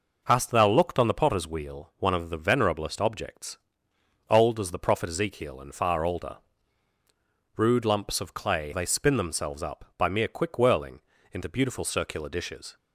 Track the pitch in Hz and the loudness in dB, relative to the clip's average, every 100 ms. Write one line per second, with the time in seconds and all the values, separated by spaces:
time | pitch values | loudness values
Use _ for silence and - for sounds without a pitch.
0 | _ _ - 127 - 117 104 120 180 - | _ _ 2 2 4 6 6 6 4 2
1 | 117 - 151 101 80 80 71 71 73 _ | 2 4 2 2 -4 -8 -8 -14 -16 _
2 | 98 90 85 82 80 135 101 78 78 - | 0 0 -4 -4 0 2 2 0 -6 -2
3 | 107 107 69 _ - - _ _ _ _ | -2 -2 -12 _ -16 -16 _ _ _ _
4 | _ _ _ 110 113 110 90 87 - 104 | _ _ _ 6 6 2 -6 -4 0 0
5 | 90 85 104 - 73 65 69 - 92 82 | -2 -4 -4 -4 -12 -12 -16 -4 0 2
6 | 85 87 - - _ _ _ _ _ _ | 0 -2 -8 -14 _ _ _ _ _ _
7 | _ _ _ _ _ - 110 123 110 104 | _ _ _ _ _ 0 2 4 2 0
8 | 101 - 95 - 107 85 76 85 87 - | 0 -6 -6 -6 -2 -2 -2 -4 -2 0
9 | 147 131 87 - 76 73 80 - - - | 2 2 -2 -4 -6 -6 -8 -8 -18 -2
10 | 87 101 107 - 170 - 123 92 69 64 | 0 2 -2 -2 -6 2 2 2 -2 -16
11 | _ _ _ 95 85 113 131 - 85 92 | _ _ _ -10 -6 -2 -2 -2 -4 -4
12 | 82 82 73 87 - - - - _ | -4 -8 -6 -6 -6 -12 -16 -20 _